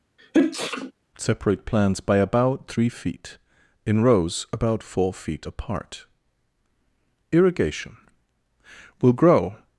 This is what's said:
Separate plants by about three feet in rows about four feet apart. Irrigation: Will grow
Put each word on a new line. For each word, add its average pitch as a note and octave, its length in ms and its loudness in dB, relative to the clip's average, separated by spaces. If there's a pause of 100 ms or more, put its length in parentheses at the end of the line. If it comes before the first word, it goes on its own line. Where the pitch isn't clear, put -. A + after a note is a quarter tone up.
(1160)
Separate - 480 -2
plants G2+ 340 0
by G2+ 180 0
about A#2+ 500 0
three A#2 220 -2
feet - 480 -10 (480)
in A2 160 2
rows G#2 500 2
about A2+ 300 -4
four F#2 320 -2
feet - 320 -10
apart. - 640 -12 (1300)
Irrigation: E3+ 640 0 (1040)
Will B2 120 6
grow A#2+ 460 2 (200)